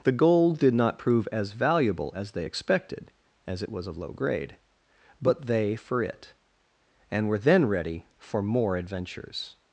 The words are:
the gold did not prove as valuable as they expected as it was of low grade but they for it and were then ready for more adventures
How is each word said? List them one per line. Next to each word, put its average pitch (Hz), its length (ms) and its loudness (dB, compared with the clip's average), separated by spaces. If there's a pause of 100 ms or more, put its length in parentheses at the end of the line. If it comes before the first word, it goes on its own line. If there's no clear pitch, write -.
the 135 80 4
gold 170 460 4
did 135 160 6
not 117 240 2
prove 117 340 2
as 104 200 -4
valuable 117 640 0
as 101 160 -8
they 85 140 -6
expected - 680 -4 (360)
as 92 160 -6
it 101 80 -6
was 92 180 -8
of 85 100 -10
low 85 160 -10
grade 117 460 -6 (640)
but 127 240 0
they 110 300 0
for 123 260 -4
it - 320 -8 (760)
and 107 160 -2
were 107 100 0
then 151 280 4
ready 82 400 -4 (120)
for - 240 -4
more 104 340 0
adventures - 760 -10 (180)